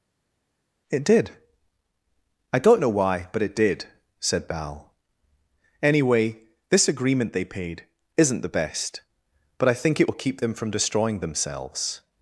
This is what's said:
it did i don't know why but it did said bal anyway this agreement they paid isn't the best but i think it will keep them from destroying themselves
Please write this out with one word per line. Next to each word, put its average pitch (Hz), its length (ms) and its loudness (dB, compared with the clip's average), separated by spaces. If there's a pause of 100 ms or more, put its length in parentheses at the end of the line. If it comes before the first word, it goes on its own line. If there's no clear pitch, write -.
(920)
it 143 120 -2
did 202 280 4 (1200)
i 131 60 2
don't 220 200 6
know 143 100 2
why 95 440 0
but 110 80 -2
it 98 140 -2
did 104 320 0 (320)
said - 280 -4
bal 76 460 -10 (880)
anyway 123 640 2 (260)
this 196 180 4
agreement 131 460 0
they 92 120 -2
paid 87 400 -10 (340)
isn't 127 220 2
the - 140 -8
best - 460 -4 (560)
but 127 120 4
i 123 40 2
think 151 280 0
it 151 60 4
will - 80 -4
keep - 260 -6
them 113 160 -2
from 110 160 -6
destroying 107 500 -2
themselves 71 800 -8 (200)